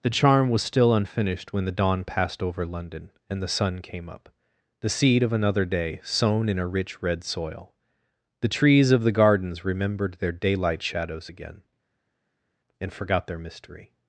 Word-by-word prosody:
The 125 Hz, -, +1 dB
charm 135 Hz, +1 st, +5 dB
was 115 Hz, -2 st, +1 dB
still 120 Hz, -3 st, +4 dB
unfinished 100 Hz, -3 st, -3 dB
when 100 Hz, -2 st, -2 dB
the 95 Hz, -, -3 dB
dawn 95 Hz, 0 st, 0 dB
passed 90 Hz, -1 st, -4 dB
over 90 Hz, -1 st, -4 dB
London, 85 Hz, 0 st, -11 dB, 0.2 s
and 95 Hz, 0 st, -6 dB
the 95 Hz, -, -5 dB
sun 90 Hz, 0 st, -1 dB
came 85 Hz, -2 st, -12 dB
up, -, -, -18 dB, 0.5 s
the 110 Hz, -, -3 dB
seed 125 Hz, +2 st, +4 dB
of 120 Hz, -2 st, +1 dB
another 105 Hz, -3 st, +1 dB
day, 85 Hz, -3 st, -4 dB
sown 110 Hz, -1 st, +1 dB
in 100 Hz, -, -1 dB
a 90 Hz, -, -2 dB
rich 95 Hz, +2 st, -5 dB
red 85 Hz, -1 st, -2 dB
soil. 80 Hz, -4 st, -8 dB, 0.7 s
The 120 Hz, -, -1 dB
trees 140 Hz, +4 st, +6 dB
of 130 Hz, -3 st, +5 dB
the 115 Hz, -, +3 dB
Gardens 100 Hz, -5 st, +3 dB
remembered 100 Hz, 0 st, -3 dB
their 90 Hz, -2 st, -3 dB
daylight 90 Hz, -2 st, -1 dB
shadows 85 Hz, -2 st, -6 dB
again, -, -, -16 dB, 1.2 s
and -, -, -8 dB
forgot -, -, -2 dB
their 85 Hz, -, -9 dB
mystery. 80 Hz, 0 st, -16 dB
95 Hz, 175 wpm, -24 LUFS, 90-110 Hz, 1.2 s, trees